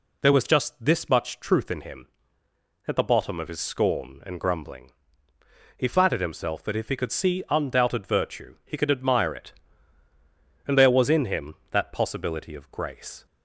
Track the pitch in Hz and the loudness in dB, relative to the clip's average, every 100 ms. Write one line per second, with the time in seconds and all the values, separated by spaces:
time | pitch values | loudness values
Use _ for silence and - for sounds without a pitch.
0 | _ _ 139 139 - 147 - _ 117 165 | _ _ 4 4 4 2 2 _ 0 0
1 | - 127 - - - 165 - 82 78 67 | 2 0 0 -14 0 0 0 -8 -8 -14
2 | 64 _ _ _ _ _ _ _ - 135 | -18 _ _ _ _ _ _ _ -4 -2
3 | 120 117 - 85 80 82 - - 104 78 | 2 2 2 -6 -6 -8 -8 0 0 0
4 | 65 67 - 90 92 85 71 65 64 _ | -6 -14 -10 -4 -2 -2 -6 -14 -18 _
5 | _ _ _ _ _ _ _ _ 127 - | _ _ _ _ _ _ _ _ 0 2
6 | 185 113 87 80 85 80 - 104 110 135 | 2 2 -2 -4 -6 -4 -4 -6 -4 -4
7 | 123 - 185 180 - 151 143 127 123 120 | -4 0 0 -2 -2 -2 0 2 2 0
8 | 98 101 85 - 65 - _ 147 143 135 | 0 0 0 -8 -16 -20 _ -2 0 0
9 | 131 123 85 67 - - _ _ _ _ | 2 2 0 -4 -14 -20 _ _ _ _
10 | _ _ _ _ _ _ - 135 131 127 | _ _ _ _ _ _ 0 6 6 6
11 | 123 160 110 87 73 - _ 104 - - | 4 2 2 -4 -6 -16 _ -2 -2 -2
12 | 113 98 85 80 - 73 69 - 78 69 | -2 -2 -4 -4 -8 -14 -12 -8 -8 -8
13 | - - _ _ | -16 -18 _ _